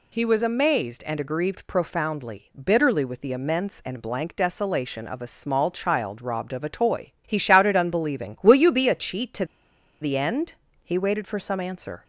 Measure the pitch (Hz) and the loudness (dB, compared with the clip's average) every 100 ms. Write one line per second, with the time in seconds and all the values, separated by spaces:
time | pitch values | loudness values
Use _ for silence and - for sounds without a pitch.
0 | _ 226 233 220 226 233 302 277 120 117 | _ -4 0 2 2 2 2 2 -2 -2
1 | - 151 143 160 180 185 - 185 165 175 | 0 0 -2 0 -2 -4 -4 -2 -2 -4
2 | 156 151 120 101 _ - 139 226 285 175 | -4 -4 -8 -12 _ -8 2 4 4 2
3 | 131 123 135 127 139 165 196 - - 127 | -2 -4 -6 -4 -2 -2 -2 -6 -6 -8
4 | 113 123 165 - 180 - 202 160 127 - | -6 -4 -6 -2 -2 0 -2 -2 -4 -8
5 | 82 117 120 - 143 135 160 - - 147 | -10 -8 -4 -2 0 0 0 -2 -2 -2
6 | 104 107 123 113 - 127 151 - 233 170 | -2 -6 -6 -6 -6 -8 -8 -2 0 0
7 | - _ _ 208 - 190 202 190 175 165 | -6 _ _ -2 6 6 6 2 0 -2
8 | 156 139 98 - 190 262 339 247 262 180 | -4 -6 -8 4 6 8 6 4 0 0
9 | - 190 254 - 185 _ _ _ _ _ | -2 -4 -6 -4 -6 _ _ _ _ _
10 | 151 135 147 254 339 - _ _ _ 180 | -4 0 0 -2 -4 -10 _ _ _ -2
11 | 196 208 202 202 - 190 180 185 - 123 | 0 -2 -4 -4 -2 -4 -4 -8 -10 -12